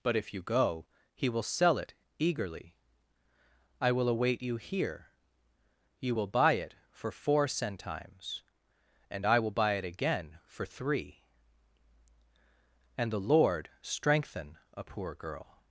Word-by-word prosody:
But 120 -2 +2
if 110 -2 -2
you 95 - -5
go, 90 -6 +1 0.3
he 130 - 0
will 115 -1 -1
sell 170 +8 +4
it - - -7 0.2
eagerly; 95 - -2 1.0
I 125 -1 +4
will 125 0 +2
await 125 +1 +2
you 120 -2 -2
here; 185 - -4 0.9
you 125 -2 -1
will 110 -3 0
buy 95 - +6
it - - -4
for - - -7
four 145 -1 +2
centimes, 105 -8 -5 0.7
and 100 +1 -3
I 115 +3 +7
will 110 -2 -1
buy 105 0 +3
it 100 -2 -2
again 85 -3 -2
for - - -8
three. - - -4 1.7
And 115 +5 -1
the 105 -2 -1
Lord 100 - +4
strengthen 95 - 0 0.2
a - - -8
poor - - -8
girl!" - - -11
115 Hz, 140 wpm, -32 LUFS, 95-125 Hz, 1.7 s, I